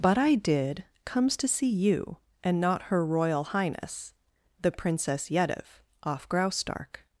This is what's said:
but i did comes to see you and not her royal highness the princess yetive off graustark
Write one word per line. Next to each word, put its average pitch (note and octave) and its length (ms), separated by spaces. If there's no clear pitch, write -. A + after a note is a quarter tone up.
but F#3+ 160
i D4 160
did D3+ 520
comes B3+ 320
to C#4 100
see C4 220
you G3 480
and F3+ 160
not F3+ 300
her F3 160
royal D#3+ 380
highness - 720
the F3+ 120
princess D#3+ 580
yetive - 540
off D3 260
graustark - 800